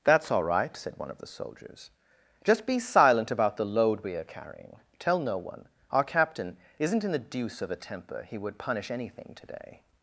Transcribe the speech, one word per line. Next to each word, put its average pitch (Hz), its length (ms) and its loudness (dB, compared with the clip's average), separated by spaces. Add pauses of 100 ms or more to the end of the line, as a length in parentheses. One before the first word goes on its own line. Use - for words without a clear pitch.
"That's 151 280 4
all 98 120 2
right," 90 320 0
said - 220 -10
one 67 140 -10
of - 80 -14
the - 100 -16
soldiers. - 640 -14 (540)
"Just 220 200 4
be 254 140 0
silent 131 520 6
about 107 260 2
the 110 80 0
load 107 360 2
we 95 140 -6
are 82 100 -6
carrying. - 520 -16 (220)
Tell 180 200 0
no 120 180 -2
one. 85 300 -12 (240)
Our 135 120 4
Captain - 540 0 (220)
isn't 196 240 0
in 202 80 -4
the 151 80 0
deuce 120 420 -6
of 92 100 -6
a 90 40 -2
temper. 90 480 -10
He - 140 -12
would 101 200 -6
punish 113 340 -4
anything 120 440 -10
today." - 480 -16 (200)